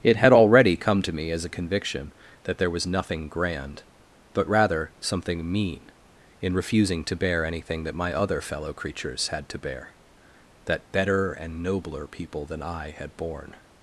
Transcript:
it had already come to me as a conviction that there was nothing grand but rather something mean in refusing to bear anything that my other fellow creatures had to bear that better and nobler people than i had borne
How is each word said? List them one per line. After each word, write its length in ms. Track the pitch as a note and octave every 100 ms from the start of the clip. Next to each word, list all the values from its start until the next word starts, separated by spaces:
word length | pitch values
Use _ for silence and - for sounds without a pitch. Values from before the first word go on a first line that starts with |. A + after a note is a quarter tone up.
it 140 | - A2+
had 160 | C3
already 420 | A#2+ A2 B2 A2+ E2+
come 240 | - G2+
to 80 | F#2
me 180 | D#2+ D#2+
as 160 | E2
a 40 | E2+
conviction 640 | - E2+ G2 - - D2+ - - -
that 140 | - F2+
there 140 | F2+
was 160 | E2+ F2+
nothing 420 | F#2 - D#2+ D#2
grand 540 | E2 F2 D#2+ C#2 C#2+ - _ _ _ _
but 140 | - -
rather 460 | G2 G#2+ D#2+ D#2 -
something 500 | - F#2+ F2 E2+ E2
mean 420 | G2+ G2 C#2+ - - - - - _
in 160 | F#2+
refusing 480 | F#2 - A2 G2 E2+
to 100 | D#2
bear 300 | F2+ F#2 E2+
anything 380 | D#2+ E2 - D#2+
that 120 | D#2+
my 180 | E2 F2
other 280 | D#2+ G2 D2+
fellow 320 | - D2+ D2+
creatures 560 | D2+ - - D2+ B1+ -
had 220 | D2+ D2
to 100 | -
bear 380 | C#2+ B1+ - - _ _ - - - _
that 260 | - D#2+ -
better 420 | G2 F#2+ G2 F#2+
and 280 | D2 E2 E2
nobler 460 | F2 G2 E2+ D2 D2
people 380 | - E2+ D2+
than 160 | D2 D#2+
i 300 | D2+ E2 D2+
had 260 | D2+ D#2 -
borne 380 | E2 D2 C#2 - _ _